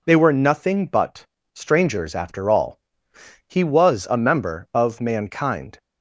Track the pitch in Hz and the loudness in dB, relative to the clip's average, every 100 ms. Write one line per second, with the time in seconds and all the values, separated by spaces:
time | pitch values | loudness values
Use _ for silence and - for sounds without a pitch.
0 | - 165 160 135 139 151 185 196 175 110 | 4 4 4 4 2 0 -2 -4 -2 -2
1 | 87 - _ _ _ - - 151 180 101 | -2 -6 _ _ _ -20 0 2 2 -2
2 | 80 87 87 - 98 104 62 - _ _ | -6 -8 -8 -6 0 0 0 -10 _ _
3 | _ _ - _ _ 180 170 143 180 110 | _ _ -20 _ _ -2 2 4 4 2
4 | - 120 117 160 92 82 95 117 120 113 | -4 0 0 0 -4 -10 -4 -2 -2 -2
5 | 117 110 104 - 143 95 67 - _ _ | -4 -4 -6 -6 -6 -6 -10 -20 _ _